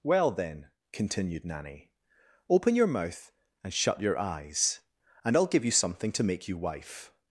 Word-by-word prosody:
"Well, 185 Hz, -1 st, +4 dB
then," 75 Hz, -4 st, -7 dB, 0.2 s
continued 95 Hz, -6 st, -4 dB
Nanny, 75 Hz, -3 st, -11 dB, 0.6 s
"'Open 190 Hz, +7 st, +5 dB
your 235 Hz, -2 st, +6 dB
mouth 85 Hz, -, -5 dB, 0.3 s
and -, -, -9 dB
shut -, -, +1 dB
your -, -, +1 dB
eyes, 75 Hz, -7 st, 0 dB, 0.4 s
And 115 Hz, 0 st, +3 dB
I'll 185 Hz, -, +6 dB
give 170 Hz, -9 st, +2 dB
you 120 Hz, -, +1 dB
something 95 Hz, +2 st, +3 dB
to 115 Hz, +2 st, +1 dB
make 90 Hz, -3 st, -2 dB
you 95 Hz, -, -5 dB
wife!'" 80 Hz, -4 st, -9 dB
90 Hz, 165 wpm, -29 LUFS, 80-115 Hz, 0.6 s, your